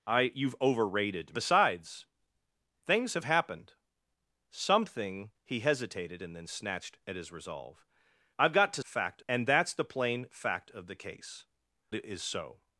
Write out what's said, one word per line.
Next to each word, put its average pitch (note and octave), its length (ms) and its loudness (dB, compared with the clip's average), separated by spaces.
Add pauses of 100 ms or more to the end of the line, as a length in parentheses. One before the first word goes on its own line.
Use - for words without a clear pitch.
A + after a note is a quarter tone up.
I A#2+ 260 4
you've C3+ 280 -2
overrated G#2 720 2
besides A#2+ 720 2 (800)
Things A3 280 2
have E3 100 -2
happened. A#2+ 500 0 (760)
Something" G#2 800 0 (140)
He A#2+ 160 -4
hesitated G2 640 -2
and E2+ 120 -10
then E2+ 120 -12
snatched - 600 -6
at F#2+ 100 -6
his E2 140 -8
resolve, D2+ 540 -12 (540)
"I've D#3 140 6
got G3 220 4
to C#3 80 -6
fact - 460 -4
and B2 160 2
that's D3 300 4
the D#3 100 -2
plain B2 460 -2
fact - 400 -4
of F#2 160 -14
the F#2+ 80 -10
case. - 500 -14 (480)
It A2 100 -6
is G2 200 -8
so." D2+ 360 -8 (200)